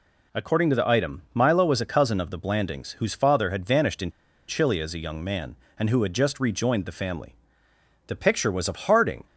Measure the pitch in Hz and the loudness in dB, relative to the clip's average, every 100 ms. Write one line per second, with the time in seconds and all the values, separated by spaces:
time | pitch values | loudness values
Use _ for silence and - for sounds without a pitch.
0 | _ _ _ 113 - 160 170 120 - 117 | _ _ _ -8 0 2 2 2 2 2
1 | 82 69 - 117 131 170 175 120 117 147 | 0 -8 -8 2 4 4 4 0 0 2
2 | 127 101 82 85 92 107 92 69 - - | 2 0 -2 -6 -2 -2 -2 -6 -12 -6
3 | 113 - 135 143 95 98 92 135 131 - | -6 0 2 2 0 -4 0 2 2 -2
4 | 87 - _ _ - - 151 90 78 85 | -8 -10 _ _ -10 0 0 0 -2 -6
5 | 80 78 90 98 67 - _ - 110 127 | -8 -6 -4 -6 -6 -14 _ -4 0 2
6 | 98 95 143 - 127 98 120 113 92 - | 0 0 0 0 -2 0 0 0 -4 -6
7 | 95 85 - - _ _ _ _ _ _ | -6 -6 -10 -20 _ _ _ _ _ _
8 | - 107 - 226 113 92 90 87 - 226 | -12 0 0 2 -2 0 -2 -4 2 4
9 | 156 67 - | 4 -4 -14